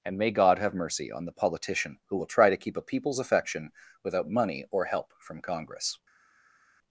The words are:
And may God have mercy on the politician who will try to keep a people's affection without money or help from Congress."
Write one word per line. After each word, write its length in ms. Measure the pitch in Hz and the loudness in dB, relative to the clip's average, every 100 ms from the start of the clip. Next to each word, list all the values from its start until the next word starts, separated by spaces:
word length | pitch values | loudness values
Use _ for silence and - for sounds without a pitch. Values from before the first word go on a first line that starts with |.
And 140 | - 95 | -6 -2
may 140 | 110 | 0
God 280 | 104 95 90 | 6 6 6
have 140 | 101 | 2
mercy 380 | 95 82 - 64 | -2 -4 -4 -6
on 140 | 57 | -8
the 60 | 85 | -10
politician 680 | - 98 80 - 95 76 67 _ | 0 0 0 -4 -4 -4 -10 _
who 100 | 98 | -6
will 100 | 80 | 0
try 240 | - 107 | 6 6
to 80 | 95 | 6
keep 180 | 107 104 | -2 -8
a 60 | |
people's 380 | - 135 143 127 | -6 -4 -2 -4
affection 500 | 127 95 - 80 78 _ - _ | 2 0 0 -8 -10 _ -20 _
without 260 | 95 90 80 | -4 -4 0
money 380 | 117 104 69 - | 0 0 -4 -4
or 140 | 98 90 | -4 -2
help 280 | 90 - _ | -4 -6 _
from 220 | - 78 | -18 -14
Congress." 580 | - 85 78 - - - _ _ _ _ _ _ _ _ _ | -8 -8 -8 -10 -10 -10 _ _ _ _ _ _ _ _ _